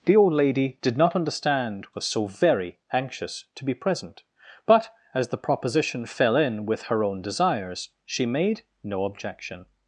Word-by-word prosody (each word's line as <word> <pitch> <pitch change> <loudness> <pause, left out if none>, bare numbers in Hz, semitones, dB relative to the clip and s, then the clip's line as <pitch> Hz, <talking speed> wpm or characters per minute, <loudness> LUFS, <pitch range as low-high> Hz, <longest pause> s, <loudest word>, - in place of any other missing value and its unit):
The 180 - +7
old 200 -5 +8
lady 135 -2 +2
did 130 -1 0
not 170 +3 +5
understand 140 - -1
was - - -4
so 110 -2 0
very 95 -2 +1
anxious 130 0 -4
to - - -13
be 135 -1 -1
present, 175 +8 -4 0.4
but 225 0 +6 0.2
as 130 -2 -1
the - - -4
proposition 130 -2 0
fell 110 - +2
in 115 -9 +2
with 110 +1 -2
her 110 -2 0
own 100 -2 -2
desires, 100 - -1 0.2
she 130 - -1
made 170 - 0 0.2
no 100 -2 -3
objection. 100 0 -8
130 Hz, 165 wpm, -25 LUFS, 105-155 Hz, 0.4 s, old